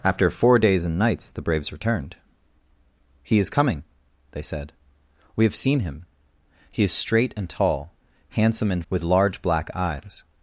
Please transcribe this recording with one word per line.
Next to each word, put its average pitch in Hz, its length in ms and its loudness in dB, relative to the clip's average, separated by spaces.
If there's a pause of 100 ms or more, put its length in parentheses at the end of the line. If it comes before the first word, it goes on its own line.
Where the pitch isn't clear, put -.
After 92 280 4
four 123 260 4
days 98 280 4
and 82 120 -2
nights 110 340 0
the - 100 -8
braves 78 300 -2
returned. 87 440 -4 (1080)
"He 110 160 2
is 98 100 0
coming," 117 340 0 (480)
they 78 100 -8
said. 73 320 -8 (600)
"We 113 100 4
have 107 100 0
seen 135 260 0
him. 82 240 -6 (680)
He 110 120 0
is 95 80 2
straight - 460 0
and 98 120 -6
tall; 76 440 -2 (380)
handsome 110 400 2
in 90 180 -2
with 87 140 -2
large 92 380 2
black 80 340 0
eyes. 87 500 -8 (180)